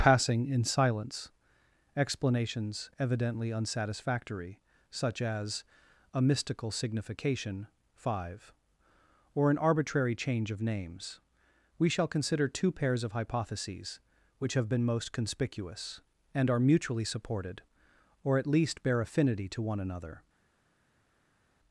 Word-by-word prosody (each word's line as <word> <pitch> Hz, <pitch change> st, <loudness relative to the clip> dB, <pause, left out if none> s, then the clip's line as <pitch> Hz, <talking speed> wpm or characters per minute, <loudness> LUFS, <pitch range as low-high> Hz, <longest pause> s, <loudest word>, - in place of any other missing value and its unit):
Passing 125 Hz, -2 st, +7 dB
in 130 Hz, -4 st, +2 dB
silence 120 Hz, -3 st, +2 dB, 0.7 s
explanations 120 Hz, -6 st, 0 dB
evidently 120 Hz, -4 st, 0 dB
unsatisfactory, 110 Hz, -3 st, -3 dB, 0.3 s
such -, -, -2 dB
as 110 Hz, -2 st, -2 dB, 0.5 s
a 130 Hz, -, 0 dB
mystical 130 Hz, -4 st, +2 dB
signification, 110 Hz, -1 st, -3 dB, 0.3 s
five 90 Hz, -1 st, -5 dB, 0.8 s
or 145 Hz, 0 st, +6 dB
an 145 Hz, -, +3 dB
arbitrary 145 Hz, -6 st, +3 dB
change 115 Hz, -2 st, -1 dB
of 110 Hz, -2 st, -5 dB
names,' 95 Hz, -5 st, -5 dB, 0.6 s
we 165 Hz, -, +5 dB
shall 170 Hz, +1 st, +3 dB
consider 150 Hz, -1 st, +2 dB
two 185 Hz, +8 st, +1 dB
pairs 130 Hz, -7 st, 0 dB
of 120 Hz, -, -3 dB
hypotheses 110 Hz, -4 st, -4 dB, 0.4 s
which 130 Hz, -1 st, -2 dB
have 130 Hz, -4 st, +2 dB
been 120 Hz, +1 st, +2 dB
most 115 Hz, -2 st, 0 dB
conspicuous, 110 Hz, -, -4 dB, 0.3 s
and 135 Hz, -2 st, +3 dB
are 120 Hz, -1 st, +4 dB
mutually 130 Hz, -4 st, +4 dB
supported, 105 Hz, -5 st, -5 dB, 0.6 s
or 135 Hz, -1 st, +4 dB
at 135 Hz, -, -3 dB
least 155 Hz, +1 st, +3 dB
bear 125 Hz, -3 st, +3 dB
affinity 115 Hz, -6 st, +2 dB
to 115 Hz, -, -5 dB
one 110 Hz, -2 st, -2 dB
another. 90 Hz, -4 st, -8 dB
120 Hz, 115 wpm, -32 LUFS, 105-135 Hz, 0.8 s, Passing